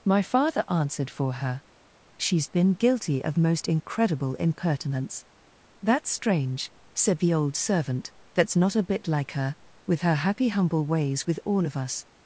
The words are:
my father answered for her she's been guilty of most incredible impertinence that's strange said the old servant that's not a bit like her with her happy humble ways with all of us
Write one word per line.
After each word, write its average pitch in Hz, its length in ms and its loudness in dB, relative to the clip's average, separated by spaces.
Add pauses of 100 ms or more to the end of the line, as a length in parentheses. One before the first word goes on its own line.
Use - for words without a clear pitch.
my 196 180 4
father 277 460 0
answered 147 420 -2
for 131 240 -2
her 127 280 -6 (560)
she's 160 300 0
been 180 260 4
guilty 214 500 0
of 147 140 -2
most 165 300 2
incredible 160 680 0
impertinence 147 920 -2 (560)
that's 226 280 0
strange 139 640 -2 (220)
said - 240 0
the 170 140 4
old 151 220 2
servant 143 560 -2 (220)
that's - 220 2
not 180 200 4
a 220 80 2
bit 190 240 -4
like 147 240 -2
her 139 240 -2 (300)
with 170 160 0
her 170 140 2
happy 202 340 0
humble 175 360 0
ways 147 420 0
with 165 180 -2
all 196 200 2
of 143 120 -6
us 131 280 -6 (200)